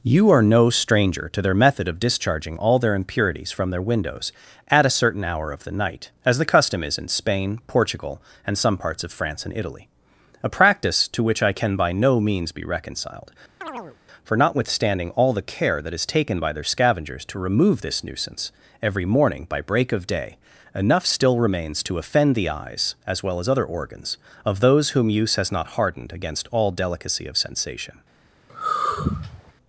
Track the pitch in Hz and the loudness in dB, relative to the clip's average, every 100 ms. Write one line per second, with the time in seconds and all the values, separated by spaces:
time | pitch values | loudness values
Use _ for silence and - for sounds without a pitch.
0 | 113 151 214 143 104 113 117 - - 107 | 4 6 8 8 8 6 6 2 2 2
1 | 95 82 78 - 95 95 135 139 87 85 | 2 -2 -6 -2 0 4 4 4 -6 -2
2 | 117 - - 80 80 82 107 127 117 98 | -2 0 -2 -4 -6 -2 2 2 2 0
3 | 95 - 101 76 - - 92 90 98 117 | -2 0 0 0 -10 -4 -2 -2 0 0
4 | 60 64 - _ - - _ 147 135 - | -2 -8 -12 _ -20 -20 _ 4 4 2
5 | 117 92 87 82 78 71 - 92 98 - | 0 0 -6 -4 -6 -10 -8 -4 -4 -6
6 | - _ 127 123 156 165 139 90 73 71 | -20 _ 0 0 4 4 4 -2 -4 -6
7 | 73 - - 98 95 113 - 127 107 - | -6 -4 -2 -2 -2 -6 0 0 2 -2
8 | 73 - _ - - 101 117 95 85 78 | -10 -12 _ -10 -6 0 0 0 -4 -6
9 | 85 - 80 76 92 107 87 - - _ | -10 -6 -6 -6 -8 -8 -8 -10 -20 _
10 | _ _ _ _ 117 - 196 196 95 - | _ _ _ _ -6 4 4 4 -2 0
11 | - - 113 110 104 95 110 98 87 92 | -2 0 0 2 0 0 -2 0 0 4
12 | 131 123 107 98 82 78 80 85 - - | 4 4 2 0 -4 -8 -6 -6 -6 -10
13 | - 50 - _ - _ 339 254 175 - | -12 -14 -20 _ -20 _ -14 -12 -14 -20
14 | _ - - 110 156 147 - - 110 95 | _ -20 -2 2 4 2 -2 0 0 0
15 | 87 - 131 104 - - 147 76 80 82 | -2 2 2 2 -6 -2 -2 0 -4 -8
16 | - 156 147 92 78 76 73 - 123 92 | -2 -2 0 -2 -2 -4 -6 2 2 2
17 | 78 65 - 101 92 107 202 147 80 - | -6 -12 -12 -6 0 4 4 2 -4 -6
18 | - 67 - - - _ _ _ 107 98 | -8 -8 -10 -8 -12 _ _ _ -4 -2
19 | 90 123 135 69 - 73 73 110 127 107 | 2 2 2 0 -6 -6 0 0 0 -2
20 | 90 87 57 - _ - - 98 98 175 | -2 -6 -6 -14 _ -20 -12 -2 2 2
21 | - - 131 120 113 90 78 76 - 87 | 0 2 2 4 2 0 -4 -8 -4 -6
22 | - 151 147 117 85 76 62 - - - | 0 2 4 2 0 -4 -10 -6 -6 -6
23 | - 92 98 90 95 135 95 85 71 53 | -6 -4 -4 -4 0 0 0 -4 -8 -10
24 | - - _ - 110 98 123 147 143 139 | -10 -12 _ -6 -4 4 6 6 4 2
25 | 110 107 110 - 95 92 78 - 101 82 | 2 2 2 0 0 -2 -4 -2 -2 -2
26 | 58 95 87 73 - 117 104 90 92 87 | -12 -8 -8 -8 -4 0 0 0 -4 -4
27 | - - 76 - - - - 64 - - | -6 -6 -4 -4 -4 -6 -8 -8 -14 -16
28 | _ _ _ _ _ 1077 1077 1077 1077 1077 | _ _ _ _ _ -10 -6 -2 -2 -2
29 | - - - - - _ | -4 -4 -10 -16 -20 _